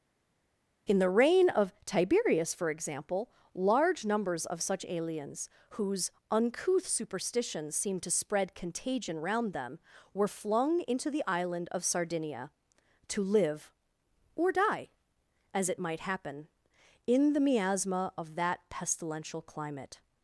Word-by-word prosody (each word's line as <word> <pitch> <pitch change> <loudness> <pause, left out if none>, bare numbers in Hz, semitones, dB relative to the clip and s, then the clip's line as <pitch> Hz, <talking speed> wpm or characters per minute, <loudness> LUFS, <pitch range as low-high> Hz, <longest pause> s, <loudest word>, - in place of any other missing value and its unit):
In 200 -2 +5
the 185 -1 +4
reign 330 - +7
of 205 - +2
Tiberius, 175 - +3
for 170 -3 -2
example, 160 - -4 0.2
large 220 - +3
numbers 200 -6 0
of 175 -2 -5
such 190 0 -1
aliens, 165 -4 -6 0.2
whose 195 -6 -1 0.2
uncouth 240 +12 +2
superstitions 190 -6 -2
seemed 190 -4 0
to 180 - -5
spread 195 0 +2
contagion 180 0 -5
round 205 +3 -1
them, 130 +3 -7 0.3
were 205 +1 +2
flung 240 - +1
into 255 +5 -1
the 295 -1 -1
island 175 0 -2
of 185 -1 -4
Sardinia, 155 -6 -1 0.6
to 205 - -1
live 190 -7 +1 0.6
or 345 +3 +3
die, 390 +3 +1 0.6
as 190 -2 +2
it - - -4
might 165 -3 -4
happen, 160 -6 -6 0.6
in 275 +5 +5
the 300 - +2
miasma 190 -7 +2
of 160 -1 -10
that 175 0 -2
pestilential 160 -2 -4
climate. 150 -4 -11
185 Hz, 125 wpm, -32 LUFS, 165-230 Hz, 0.6 s, reign